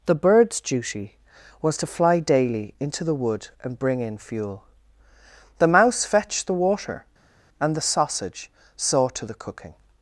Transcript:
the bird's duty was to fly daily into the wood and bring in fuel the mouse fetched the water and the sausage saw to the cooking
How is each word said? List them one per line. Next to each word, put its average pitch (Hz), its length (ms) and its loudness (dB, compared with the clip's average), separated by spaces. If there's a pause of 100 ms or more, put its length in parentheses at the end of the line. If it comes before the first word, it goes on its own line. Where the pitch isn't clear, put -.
the 170 80 4
bird's 214 440 4
duty 104 580 -6 (440)
was 156 160 -2
to 160 100 -6
fly 170 320 2
daily 123 600 0
into 143 240 -6
the 160 100 -2
wood 120 360 -4 (140)
and 127 140 -8
bring 131 220 -2
in 110 180 -6
fuel 104 460 -8 (960)
the 170 80 6
mouse 202 380 6
fetched - 440 -2
the 190 60 -2
water 180 520 -2 (560)
and 156 140 0
the 156 100 -4
sausage - 680 -4 (240)
saw 131 340 0
to 117 180 -10
the 104 80 -12
cooking - 400 -14 (260)